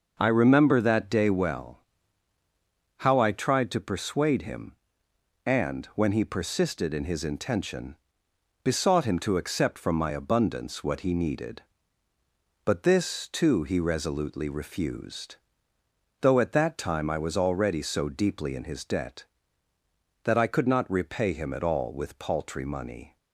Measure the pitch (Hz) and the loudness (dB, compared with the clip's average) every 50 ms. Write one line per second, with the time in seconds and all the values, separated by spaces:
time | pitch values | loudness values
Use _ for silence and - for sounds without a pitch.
0 | _ _ _ _ 98 113 113 113 117 127 135 143 151 139 135 123 107 117 113 110 | _ _ _ _ 2 4 6 6 8 8 8 8 8 6 6 4 4 4 2 2
1 | 98 98 117 110 107 107 98 92 92 82 69 64 64 60 62 _ _ _ _ _ | 0 2 2 2 4 4 2 2 0 0 -2 -6 -10 -14 -18 _ _ _ _ _
2 | _ _ _ _ _ _ _ _ _ _ _ _ _ _ _ _ _ _ _ _ | _ _ _ _ _ _ _ _ _ _ _ _ _ _ _ _ _ _ _ _
3 | - 135 135 131 113 107 101 - - - 135 135 123 98 - 110 - - 101 87 | 2 4 4 6 4 2 0 -2 -2 0 0 0 0 -2 -4 -6 -4 -4 -6 -6
4 | - - - 143 147 156 139 98 76 - 64 57 - - - _ _ _ _ _ | -6 -6 -2 0 0 2 0 0 -2 -8 -10 -10 -12 -16 -18 _ _ _ _ _
5 | _ _ _ _ _ _ _ _ _ 120 131 127 90 71 67 65 62 - _ - | _ _ _ _ _ _ _ _ _ 0 0 0 0 -2 -4 -8 -10 -8 _ 0
6 | 107 104 101 107 101 - - 95 85 - - - 180 - - - 92 78 76 76 | 0 2 2 0 -2 -2 -4 -6 -4 -4 -2 -2 -2 -2 -2 -4 -4 -4 -2 -4
7 | 69 80 87 73 - 78 73 69 - - 123 101 - - - 62 64 65 - _ | -4 -4 -4 -4 -4 -4 -6 -6 -4 -4 -4 -4 -4 -6 -10 -10 -12 -12 -16 _
8 | _ _ _ _ _ _ _ _ _ _ _ _ _ 131 127 - - 202 185 175 | _ _ _ _ _ _ _ _ _ _ _ _ _ -2 -2 2 2 4 4 4
9 | 143 117 90 85 - 110 95 87 85 - - - 151 123 - - - 95 82 80 | 4 2 -2 0 0 0 0 0 -2 -4 -2 0 0 -2 -2 -4 -2 -2 0 0
10 | 80 78 73 71 69 - 113 120 113 85 65 62 60 64 - - - 73 71 71 | 0 -2 -4 -6 -2 0 2 2 2 2 0 -4 -8 -10 -12 -6 -4 -4 -4 -2
11 | - 90 87 87 85 78 67 - 60 60 - - _ _ _ _ _ _ _ _ | -2 -2 0 0 0 -2 -2 -6 -8 -12 -12 -16 _ _ _ _ _ _ _ _
12 | _ _ _ _ _ _ _ _ _ _ _ _ _ - 101 90 - 175 185 185 | _ _ _ _ _ _ _ _ _ _ _ _ _ 0 0 4 4 4 4 4
13 | - - - - - - - - 170 160 127 87 76 69 92 90 82 82 82 78 | 2 -2 -8 -10 -10 -10 -4 2 4 4 4 2 2 0 0 0 2 0 0 0
14 | 76 82 71 73 76 - - 69 76 73 69 73 73 - - - 82 67 62 57 | -2 -4 -2 -2 -4 -6 -6 -6 -6 -6 -6 -8 -8 -8 -6 -4 -4 -4 -4 -8
15 | 50 - - - - - - _ _ _ _ _ _ _ _ _ _ _ _ _ | -12 -12 -14 -14 -14 -16 -18 _ _ _ _ _ _ _ _ _ _ _ _ _
16 | _ _ _ _ - 131 131 123 110 - - 151 156 165 156 - - 92 82 78 | _ _ _ _ 4 4 6 6 2 2 2 0 0 0 -2 -4 -4 -2 -2 -2
17 | 76 76 78 80 78 82 80 98 90 92 90 90 107 101 87 76 71 - - - | 0 -2 -2 -2 -2 -2 0 0 0 0 2 0 0 0 0 -2 -4 -4 -4 -4
18 | 73 73 69 - 101 101 87 - 78 69 65 64 - - 73 65 - _ - 82 | -4 -4 -2 -2 -2 -2 -2 -2 -6 -6 -6 -6 -8 -8 -10 -10 -6 _ -4 -4
19 | 65 62 _ - - _ _ _ _ _ _ _ _ _ _ _ _ _ _ _ | -4 -6 _ -18 -20 _ _ _ _ _ _ _ _ _ _ _ _ _ _ _
20 | _ _ _ _ _ 120 110 117 117 113 - - 131 123 131 127 - - 95 92 | _ _ _ _ _ 2 2 2 2 2 2 0 2 4 2 2 0 0 0 -2
21 | 85 _ - - 117 95 80 78 78 69 69 69 80 85 80 69 62 58 60 67 | -2 _ -4 -2 -2 -2 -2 -2 -6 -6 -4 -2 0 0 0 0 -2 -4 -6 -8
22 | 73 - - _ - - 87 - - - - - 67 71 71 69 62 60 60 58 | -8 -8 -8 _ -4 -2 -2 -2 -4 -6 -10 -8 -6 -6 -6 -8 -8 -10 -12 -14
23 | 60 - _ _ _ _ | -16 -20 _ _ _ _